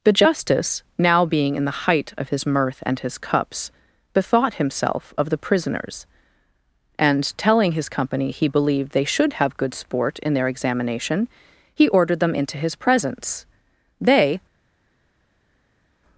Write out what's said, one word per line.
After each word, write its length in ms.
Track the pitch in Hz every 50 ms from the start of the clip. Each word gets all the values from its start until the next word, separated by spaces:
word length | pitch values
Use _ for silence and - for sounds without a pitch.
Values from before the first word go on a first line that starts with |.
| _
The 100 | 214 202
justice, 680 | - 202 320 311 - - - 143 135 175 - - - _ _ _
now 280 | - 175 175 170 175 180
being 300 | 160 160 151 143 139 143
in 100 | 143 143
the 200 | 143 - - -
height 260 | - 175 151 - - -
of 120 | - 139 -
his 140 | 143 135 -
mirth 380 | 147 139 139 135 131 131 - -
and 160 | 123 131 135
his 200 | - 127 - -
cups, 500 | - - - 123 - _ - - - - _ _ _ _ _ _ _ _ _
bethought 420 | 196 185 - - 233 247 240 -
himself 580 | - 151 139 - - - - - - - - -
of 140 | - 147 156
the 80 | 156
prisoners; 720 | 147 - - 202 185 156 139 127 - - - - - - _ _ _ _ _ _ _ _ _ _ _ _ _ _ _ _ _ _
and, 380 | - 151 147 143 139 135 - -
telling 380 | - - 208 220 226 208 175 160
his 160 | 160 147 -
company 420 | - - 131 - - 135 135 139
he 160 | 135 - 156
believed 440 | 147 135 147 147 147 143 139 139 139
they 120 | - 139 143
should 300 | - - - 294 294 -
have 240 | - 147 139 -
good 160 | - 139 131 -
sport 440 | - - _ - 123 120 131 - -
in 120 | - 156
their 160 | 147 131 131
examination, 800 | 131 127 - - 127 123 123 120 120 117 117 - - 156 190 233 - _ _ _ _ _ _ _ _ _
he 160 | - 202 -
ordered 300 | - 185 175 165 175 156
them 140 | 175 165 160
into 220 | - 143 - -
his 200 | 143 156 165 -
presence. 680 | _ - 247 254 254 - 131 - - - - - - - _ _ _ _ _ _ _ _ _ _ _
They 400 | 180 214 277 254 151 139 160 190 _ _ _ _ _ _ _ _ _ _ _ _ _ _ _ _ _ _ _ _ _ _ _ _ _ _ _ _ _ _ _ _ _ _ _